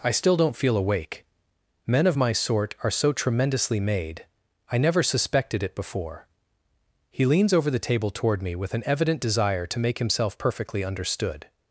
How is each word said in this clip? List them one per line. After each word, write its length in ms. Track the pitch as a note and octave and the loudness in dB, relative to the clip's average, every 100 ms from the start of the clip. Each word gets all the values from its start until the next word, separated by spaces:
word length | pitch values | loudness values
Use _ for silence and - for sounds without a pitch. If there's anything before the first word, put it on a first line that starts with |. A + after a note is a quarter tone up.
I 80 | B2 | 0
still 240 | A2+ F3+ | 2 2
don't 200 | F3 D#3+ | 4 2
feel 220 | C3 C3 G#2+ | 2 2 2
awake. 480 | F#2+ G2 D#2 - _ _ _ _ _ _ | 2 -2 -4 -16 _ _ _ _ _ _
Men 220 | - B2 F3+ | 0 2 4
of 100 | |
my 160 | C#3+ B2 | 2 2
sort 420 | A2 - A2 G#2 - | 0 0 0 0 -4
are 80 | A2+ | -4
so 200 | - D3 | 0 0
tremendously 720 | - - A#2+ C#3 C3 - G#2+ | 0 0 2 0 0 0 0
made; 440 | G2+ G2+ D#2+ E2 - _ _ _ _ | 0 -2 -4 -10 -18 _ _ _ _
I 60 | B2 | 2
never 260 | D3 E3+ | 2 2
suspected 580 | - B2+ - C#3 - G#2+ | 0 -2 0 0 0 -4
it 140 | F#2+ | -4
before." 500 | - F#2+ G2+ D#2+ D#2+ - _ _ _ _ _ _ _ _ | -6 -6 -6 -6 -12 -18 _ _ _ _ _ _ _ _
He 140 | - | 0
leans 260 | C3 D#3+ G#3 | 2 4 4
over 180 | F3+ D3 | 4 2
the 160 | B2+ | -2
table 240 | - A#2+ G#2 | 0 0 0
toward 320 | - A#2 G2+ | 0 0 0
me 140 | F#2 | -2
with 180 | F2 F#2+ | -4 -4
an 100 | A#2 | -4
evident 340 | B2 C#3 D#3+ D#3+ | -2 0 0 0
desire 460 | A#2 G#2 G2+ F#2+ F2 | 0 0 0 0 -4
to 120 | A#2+ | -2
make 200 | A#2+ - | -2 -2
himself 400 | A2+ - A2 - | -2 0 -2 -2
perfectly 460 | B2 - G#2+ G#2 | -4 -2 -6 -4
understood. 640 | F#2+ F#2 F2+ - G2 D2+ - _ _ | -4 -4 -6 -4 -4 -4 -14 _ _